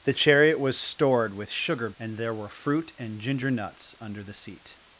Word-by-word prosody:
The 140 - +1
chariot 150 +3 +6
was 135 -3 0
stored 120 -8 +1
with 105 +1 -10
sugar 115 - -2
and 110 -1 -9
there 115 0 -4
were 105 -2 -9
fruit 150 +8 -3
and 110 -4 -10
ginger 135 +3 -2
nuts 110 -6 -6
under 105 -2 -11
the 100 +1 -15
seat. - - -12
115 Hz, 190 wpm, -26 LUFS, 105-140 Hz, -, chariot